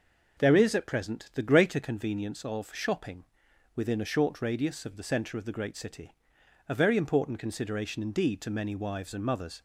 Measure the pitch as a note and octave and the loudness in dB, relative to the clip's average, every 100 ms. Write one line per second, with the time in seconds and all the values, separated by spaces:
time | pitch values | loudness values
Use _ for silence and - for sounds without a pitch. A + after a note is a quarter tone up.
0 | _ _ _ _ C#3 E3 A3+ G3 - A#2+ | _ _ _ _ 6 8 8 4 -2 -4
1 | G2+ A2+ - - A2 D3 F#3 D3 - A2 | -4 -8 -6 -6 6 6 6 0 -4 -4
2 | A2 G2+ G#2 G#2 B2 G#2+ G#2 - - G3+ | -2 -2 -4 -6 -6 -6 -6 -6 -2 -2
3 | - F2+ - _ _ _ _ - A2 A2 | -4 -14 -18 _ _ _ _ -4 0 0
4 | G#2+ - D3 - A#2 A#2+ D3+ C#3+ G#2+ G2+ | 0 2 0 0 -4 -2 -2 -4 -12 -12
5 | - B2+ A2 A2+ G#2 G#2+ G#2+ - G#2+ - | -2 -2 -2 -6 -6 -6 -6 -8 -12 -12
6 | E2 _ _ _ _ _ - B2+ F3+ A3+ | -18 _ _ _ _ _ -8 2 4 4
7 | D3 D3 C3+ A2+ A2+ - A2 G#2+ G#2+ - | 4 2 2 -4 -6 -4 -4 -2 -4 -4
8 | G#2+ G#2+ E3+ G2 - G#2+ G#2 G2+ G#2 G2 | -2 0 0 0 -4 -4 -4 -4 -4 -4
9 | F#2 G2+ A2+ A#2 E2+ - | -6 -4 -2 -2 -6 -10